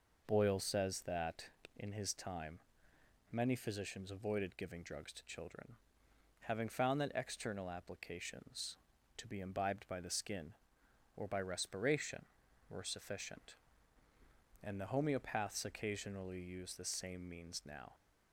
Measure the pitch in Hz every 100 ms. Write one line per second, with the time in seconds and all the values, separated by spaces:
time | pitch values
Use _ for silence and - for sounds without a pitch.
0 | _ _ - 107 104 95 - 104 95 92
1 | - 87 82 - - - - - 104 104
2 | 95 - 98 87 78 82 - - - -
3 | - - - 113 123 127 - 101 95 101
4 | 95 98 107 104 92 - 92 87 85 73
5 | - - - - 85 - - 117 _ _
6 | - - - _ - 110 113 - 131 139
7 | 139 - 135 - 117 101 90 90 - 92
8 | - 87 - - - - - - _ _
9 | _ - 117 104 92 98 98 101 - 92
10 | 87 - - 98 78 - _ _ - -
11 | _ - 104 98 92 90 - 95 123 151
12 | - - - - - - - 98 90 98
13 | - 101 - - - - _ - _ -
14 | - - - - _ - 104 98 95 131
15 | 151 131 - 110 101 - 104 - 107 101
16 | 101 98 92 92 90 92 87 - 90 -
17 | 92 90 87 85 85 - 73 73 58 -
18 | _ _ _